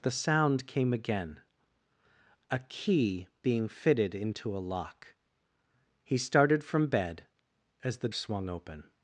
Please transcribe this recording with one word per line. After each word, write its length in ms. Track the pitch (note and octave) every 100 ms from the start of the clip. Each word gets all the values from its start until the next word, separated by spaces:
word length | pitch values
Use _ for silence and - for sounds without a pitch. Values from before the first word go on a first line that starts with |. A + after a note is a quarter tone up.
The 80 | C3
sound 540 | B2 - D#3 D3+ C3+
came 280 | - C#3 B2+
again 460 | A#2+ A2 G#2 E2 - _ _ _ _ _ _ _ _ _ _ _
a 100 | B2+ -
key 600 | - - F3 A2 F#2 F2+ _
being 280 | C3+ A#2 A2
fitted 440 | - D#3+ B2+ G2+
into 420 | G2 G#2 G#2 A#2
a 40 | G2
lock. 540 | F2+ F#2 E2+ - - _ _ _ _ _ _ _ _ _
He 140 | _ B2+
started 460 | - D3 C#3+ D3+
from 240 | - D#3 D3+
bed 360 | A#2 F2+ E2 - _ _ _ _ _
as 180 | B2+ -
the 100 | A#2
swung 400 | - - G2+ F#2+
open. 360 | F2 - D#2 - _